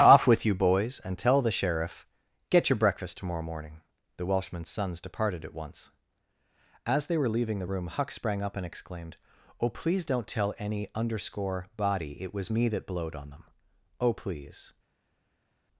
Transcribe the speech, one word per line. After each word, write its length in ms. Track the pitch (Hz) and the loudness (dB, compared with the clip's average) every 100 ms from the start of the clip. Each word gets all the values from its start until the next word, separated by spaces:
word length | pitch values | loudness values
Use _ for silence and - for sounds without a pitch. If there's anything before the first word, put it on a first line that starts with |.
Off 240 | 127 139 | 12 10
with 180 | - 117 | 10 4
you, 120 | 110 | 4
boys, 440 | 95 95 95 113 - | 4 4 4 2 -4
and 140 | 95 | -4
tell 280 | 92 123 139 | 0 4 4
the 80 | 120 | 2
sheriff, 560 | - 92 82 85 - - _ _ _ _ | 0 0 0 -2 -6 -20 _ _ _ _
get 220 | 180 - | 2 4
your 60 | 117 | 2
breakfast 420 | 107 - 90 - | 2 2 -8 -6
tomorrow 240 | 92 85 | -4 -4
morning!" 400 | 80 80 76 76 _ _ _ - | -4 -6 -10 -16 _ _ _ -6
The 80 | |
Welshman's 460 | 90 95 - 87 82 | 0 0 0 -8 -6
sons 280 | - 95 85 | -4 -4 -4
departed 460 | - - 107 87 | -8 -2 -2 -2
at 80 | - | -8
once. 380 | 80 76 - - _ _ _ _ _ _ _ _ _ - | -10 -10 -10 -14 _ _ _ _ _ _ _ _ _ -2
As 180 | 139 | 0
they 140 | - 165 | 0 0
were 100 | 127 | 2
leaving 300 | 113 113 104 | 2 0 -2
the 80 | 90 | -2
room 220 | 95 87 | -2 -2
Huck 220 | - 135 | -4 -4
sprang 320 | - 113 101 | -2 -2 -2
up 140 | 101 98 | -2 -4
and 100 | 87 | -8
exclaimed: 520 | - - 87 82 - _ _ - - | -10 -10 -10 -10 -14 _ _ -20 -4
"Oh, 80 | 120 | -4
please 380 | - 160 190 165 | -2 -2 -2 0
don't 200 | 127 107 | -2 -2
tell 280 | 117 101 - | -2 -2 -2
any 300 | 104 107 104 110 | -4 -4 -4 -4
underscore 720 | 117 110 - - 98 92 87 - | -2 -2 -6 -4 -4 -4 -8 -4
body 460 | 101 98 76 73 | -2 0 -4 -8
it 120 | 92 | -6
was 160 | 101 92 | -4 -2
me 200 | 110 120 | 0 2
that 180 | 104 - | 0 -2
blowed 300 | 90 82 73 | -4 -4 -6
on 160 | 71 | -12
them! 140 | 73 - _ _ _ _ _ | -14 -20 _ _ _ _ _
Oh, 140 | 123 | 0
please!" 600 | 110 104 80 71 - - _ _ _ _ _ _ _ _ _ _ | 0 -6 -6 -10 -14 -16 _ _ _ _ _ _ _ _ _ _